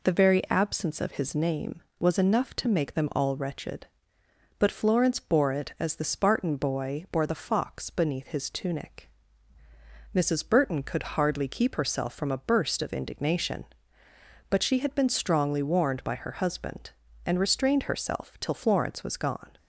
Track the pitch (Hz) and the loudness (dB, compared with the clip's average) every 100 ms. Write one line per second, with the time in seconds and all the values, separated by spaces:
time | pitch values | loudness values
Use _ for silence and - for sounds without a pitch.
0 | - 175 190 185 - 180 202 - 156 - | 2 4 6 4 2 0 0 -2 -4 -2
1 | - - 135 151 165 151 - - _ _ | -6 -4 -2 0 0 -2 -6 -10 _ _
2 | 180 180 190 226 262 - 240 185 143 - | 2 4 2 2 0 -4 0 0 0 -2
3 | 151 - 139 135 139 - - - - _ | 0 0 0 -2 -6 -6 -8 -10 -14 _
4 | _ _ _ _ _ _ 202 - 214 226 | _ _ _ _ _ _ 0 2 2 4
5 | 254 247 _ 160 139 139 - - 165 - | 4 0 _ 2 4 0 -4 -6 -6 -4
6 | 160 - 196 220 170 143 143 135 135 143 | -6 0 2 2 0 0 0 0 -2 -6
7 | 185 165 156 123 - 208 - - - - | -2 -2 0 -4 -2 -2 -2 -8 -6 0
8 | 165 131 - 143 - - 180 165 - - | 0 0 -4 -6 -6 -6 -4 -4 -6 -16
9 | - _ _ _ _ - - - - - | -20 _ _ _ _ -20 -20 -20 -20 -20
10 | - 185 170 156 - 247 285 151 - 131 | -2 0 0 -2 4 4 4 -2 -2 -4
11 | - - 151 147 139 - 240 - 139 - | -4 0 2 2 -4 0 -2 0 -2 -2
12 | 120 - 143 131 - 226 143 - - - | -6 -4 -4 -4 2 2 2 -4 -4 -4
13 | 131 - 147 170 - - - - _ _ | -6 -4 0 0 -2 -6 -10 -20 _ _
14 | - - - - _ 190 - 254 269 - | -20 -20 -20 -20 _ 0 2 0 0 0
15 | 262 - - 160 143 147 143 180 147 131 | 0 0 2 2 2 0 0 2 0 -2
16 | - 127 - - 180 - - - - _ | -4 -6 -8 -4 -4 -2 -10 -10 -16 _
17 | _ - - 180 196 - 269 277 - - | _ -10 -2 0 0 2 2 2 0 -4
18 | - - - - - 147 226 196 120 - | -4 -6 -8 -8 -6 0 2 2 2 -4
19 | - - 143 - - - | -8 -4 -4 -4 -12 -20